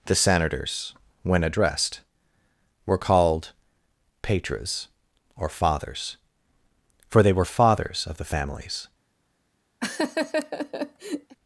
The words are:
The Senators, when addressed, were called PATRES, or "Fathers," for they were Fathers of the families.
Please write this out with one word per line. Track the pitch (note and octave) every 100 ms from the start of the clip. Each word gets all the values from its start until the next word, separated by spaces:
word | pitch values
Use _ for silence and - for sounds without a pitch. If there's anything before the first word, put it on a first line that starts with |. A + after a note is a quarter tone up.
The | -
Senators, | F#2+ - F2+ D#2+ C2+ - - - - _ _
when | F2+ F2+
addressed, | D#2+ F#2 F#2+ - - - _ _ _ _ _ _ _ _ -
were | F#2+
called | - F#2 E2+ D#2+ - _ _ _ _ _ _ _
PATRES, | - G2 - A1 - - - _ _ _ _ -
or | D#2+
"Fathers," | - E2+ D2+ - B1+ - - _ _ _ _ _ _ _ _ _
for | A2+
they | G2+
were | F#2 F2+
Fathers | - A#2 G#2 - - -
of | D#2+
the | -
families. | D#2+ C#2+ - - - - _ _ _ _ _ _ _ _ _ - - D#4 - D4+ D#4 D4 D4 D4 - C#4+ _ G#4 D4 _ -